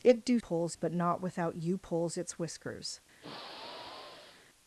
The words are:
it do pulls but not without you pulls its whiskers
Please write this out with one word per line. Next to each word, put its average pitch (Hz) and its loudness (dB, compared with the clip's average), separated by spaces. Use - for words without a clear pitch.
it 240 8
do 247 6
pulls 170 0
but 165 0
not 175 2
without 175 -2
you 170 0
pulls 170 -2
its 180 -6
whiskers - -8